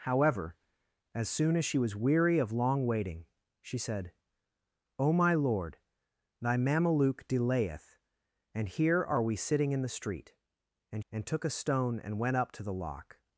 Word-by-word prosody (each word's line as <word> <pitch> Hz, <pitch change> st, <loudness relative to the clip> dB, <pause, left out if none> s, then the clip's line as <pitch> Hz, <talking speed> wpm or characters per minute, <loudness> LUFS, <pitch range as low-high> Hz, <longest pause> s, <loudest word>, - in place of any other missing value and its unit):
However, 130 Hz, -, +2 dB, 0.6 s
as 115 Hz, -2 st, -3 dB
soon 160 Hz, +1 st, +2 dB
as 165 Hz, -, +2 dB
she 145 Hz, -, 0 dB
was 115 Hz, -6 st, 0 dB
weary 160 Hz, +9 st, +4 dB
of 125 Hz, -7 st, -1 dB
long 125 Hz, +3 st, +1 dB
waiting, 95 Hz, -8 st, -3 dB, 0.3 s
she 125 Hz, -, -6 dB
said, 100 Hz, -6 st, -5 dB, 0.8 s
"O 145 Hz, +4 st, +3 dB
my 175 Hz, 0 st, +5 dB
lord, 110 Hz, -, 0 dB, 0.6 s
thy 120 Hz, +1 st, +1 dB
Mameluke 140 Hz, 0 st, +2 dB
delayeth; 120 Hz, -, -1 dB, 0.6 s
and 110 Hz, -1 st, -2 dB
here 160 Hz, -, +2 dB
are 120 Hz, -, +1 dB
we 115 Hz, -1 st, 0 dB
sitting 145 Hz, -, +1 dB
in 135 Hz, -1 st, -1 dB
the -, -, -2 dB
street;" 120 Hz, -, -7 dB, 0.6 s
and 110 Hz, 0 st, -7 dB
and 110 Hz, -1 st, -6 dB
took 160 Hz, +1 st, -3 dB
a 160 Hz, -, 0 dB
stone 130 Hz, -4 st, 0 dB
and 105 Hz, 0 st, -7 dB
went 125 Hz, +2 st, +1 dB
up 125 Hz, -1 st, 0 dB
to -, -, -12 dB
the 100 Hz, -1 st, -6 dB
lock. 80 Hz, -7 st, -9 dB
125 Hz, 165 wpm, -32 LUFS, 110-145 Hz, 0.8 s, my